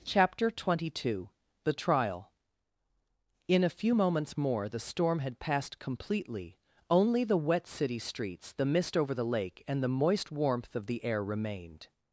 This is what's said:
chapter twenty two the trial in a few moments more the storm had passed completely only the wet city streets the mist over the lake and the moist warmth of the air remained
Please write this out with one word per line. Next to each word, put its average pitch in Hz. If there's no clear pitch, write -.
chapter 208
twenty 165
two 104
the 151
trial 113
in 185
a 175
few 226
moments 180
more 120
the 113
storm 165
had 131
passed 143
completely 120
only 233
the 208
wet 165
city 120
streets -
the 139
mist 170
over 139
the 120
lake 110
and 139
the 127
moist 147
warmth 135
of 104
the 120
air 113
remained 101